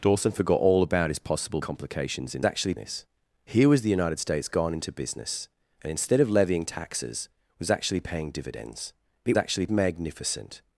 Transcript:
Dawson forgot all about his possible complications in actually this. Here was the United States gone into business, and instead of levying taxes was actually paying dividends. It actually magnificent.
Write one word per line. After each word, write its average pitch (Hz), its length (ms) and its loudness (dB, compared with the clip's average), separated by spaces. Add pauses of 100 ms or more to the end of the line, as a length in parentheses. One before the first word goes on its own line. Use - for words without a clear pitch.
Dawson 101 300 4
forgot 90 280 2
all 92 220 6
about 85 300 2
his 73 80 -4
possible - 420 -4
complications 69 720 -6
in 67 120 -4
actually 98 300 0
this. - 320 -12 (400)
Here 127 220 6
was 147 120 6
the 107 140 2
United 85 240 0
States 76 320 -4
gone 82 240 0
into 82 180 -6
business, - 560 -8 (340)
and - 80 -8
instead 123 300 2
of 135 80 6
levying 92 360 4
taxes - 640 -8 (320)
was 85 100 -6
actually 95 300 0
paying 78 320 -6
dividends. 57 600 -10 (320)
It 117 140 2
actually 98 340 0
magnificent. 82 920 -2 (160)